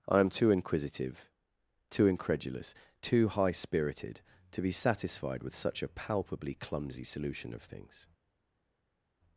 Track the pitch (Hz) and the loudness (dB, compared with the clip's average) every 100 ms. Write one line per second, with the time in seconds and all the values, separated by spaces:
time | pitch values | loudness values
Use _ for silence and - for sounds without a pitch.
0 | - 98 95 - 117 95 - 80 71 - | 6 6 6 4 4 4 2 -2 -2 -4
1 | 65 64 - _ _ _ _ _ _ - | -6 -6 -20 _ _ _ _ _ _ 4
2 | 101 90 - 78 67 64 - - - _ | 4 4 0 -2 -2 -6 -10 -14 -20 _
3 | - 120 110 104 95 87 - 85 73 76 | 2 4 4 4 2 2 0 0 0 -4
4 | 55 55 _ _ _ - 92 90 127 110 | -10 -12 _ _ _ -2 0 2 2 2
5 | 90 - 67 65 67 - - - 76 - | -2 -4 -4 -4 -6 -4 -4 -2 -8 -8
6 | - 104 90 - 71 67 - 76 71 64 | -2 -2 -2 -6 -6 -8 -6 -6 -4 -8
7 | 62 73 73 67 58 57 - 50 50 - | -8 -4 -6 -6 -10 -12 -14 -18 -16 -18
8 | - _ _ _ _ _ _ _ _ _ | -18 _ _ _ _ _ _ _ _ _
9 | _ _ _ | _ _ _